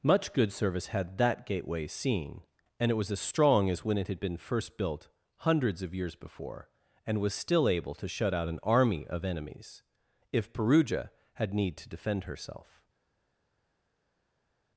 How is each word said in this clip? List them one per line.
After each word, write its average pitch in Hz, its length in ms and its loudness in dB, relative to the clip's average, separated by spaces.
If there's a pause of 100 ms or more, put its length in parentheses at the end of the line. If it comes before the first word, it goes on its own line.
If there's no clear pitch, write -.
Much 180 300 2
good 110 180 4
service 90 360 0
had 95 320 -4
that 120 260 2
gateway 82 400 -4
seen, 80 560 -4 (380)
and 117 100 2
it 117 60 2
was 104 160 -2
as 101 80 -2
strong 123 500 4
as 90 160 -2
when 107 140 2
it 95 80 -2
had 92 120 -4
been 90 160 -2
first - 400 -4
built 80 340 -4 (280)
hundreds 123 460 0
of 87 100 -8
years 90 220 -4
before, - 540 -12 (360)
and 110 160 0
was 101 140 0
still 160 340 4
able 80 240 0
to 95 140 -8
shut 95 260 0
out 85 160 0
an 82 140 -4
army 113 420 4
of 85 180 -4
enemies, 87 600 -6 (480)
if 113 220 -2
Perugia 110 580 2 (240)
had 98 180 -2
need 98 240 0
to - 120 -18
defend 98 340 -4
herself. - 600 -12 (1900)